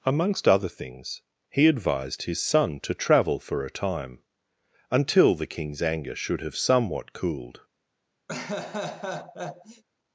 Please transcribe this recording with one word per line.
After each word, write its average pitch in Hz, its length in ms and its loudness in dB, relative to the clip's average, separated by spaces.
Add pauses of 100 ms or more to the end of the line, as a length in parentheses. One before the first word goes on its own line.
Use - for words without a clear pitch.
Amongst 165 440 0
other 98 220 4
things, - 520 -12 (280)
he 147 180 4
advised 76 540 0
his - 200 -4
son 95 400 2
to - 120 -4
travel 90 440 2
for 69 280 -4
a 65 60 -10
time, 71 500 -4 (680)
until 139 460 6
the 76 120 -4
king's 76 340 -6
anger 78 340 -2
should - 240 -4
have 78 160 -6
somewhat 107 560 0
cooled. 67 480 -6 (2500)